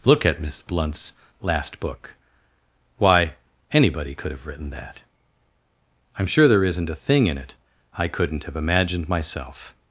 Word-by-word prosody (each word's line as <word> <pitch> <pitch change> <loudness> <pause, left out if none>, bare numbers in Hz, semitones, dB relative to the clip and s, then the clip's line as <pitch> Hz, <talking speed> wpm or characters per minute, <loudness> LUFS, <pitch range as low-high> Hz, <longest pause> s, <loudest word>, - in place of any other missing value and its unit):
Look - - +6
at 85 - +2
Miss 75 -1 -7
Blunt's 80 -3 -4 0.3
last - - -2
book; - - -9 0.8
why, 90 -6 +5 0.4
anybody 75 -3 +3
could - - -7
have 70 +4 -13
written 75 -1 -10
that. 60 -3 -13 1.2
I'm 95 - -1
sure 150 +11 +7
there 105 -7 +5
isn't 90 -2 -1
a 80 - -5
thing 135 - +3
in 75 - -1
it 70 - -14 0.4
I - - 0
couldn't 75 -1 -3
have - - -11
imagined 85 +1 +1
myself. 80 -7 -6
80 Hz, 150 wpm, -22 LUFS, 75-90 Hz, 1.2 s, sure